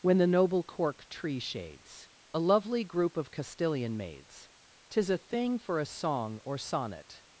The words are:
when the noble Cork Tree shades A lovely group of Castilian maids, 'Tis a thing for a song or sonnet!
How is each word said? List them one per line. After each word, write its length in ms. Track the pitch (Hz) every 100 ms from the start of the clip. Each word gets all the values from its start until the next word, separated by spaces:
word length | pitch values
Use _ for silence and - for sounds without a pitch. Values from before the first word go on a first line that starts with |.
when 160 | 180 185
the 80 |
noble 380 | 180 180 185 185
Cork 440 | - - 160 - -
Tree 300 | - 160 131
shades 680 | - 107 85 69 - - - - -
A 60 | 160
lovely 440 | 165 208 208 240
group 340 | 196 175 175 165
of 120 | 143
Castilian 680 | - 135 - 165 143 117 110
maids, 520 | 92 69 - - - - - - _
'Tis 220 | 220 190
a 60 | 180
thing 420 | - 240 247 247
for 200 | - 165
a 60 |
song 540 | 147 - 165 135 110 107
or 140 | 131 139
sonnet! 640 | - 151 117 82 - - - -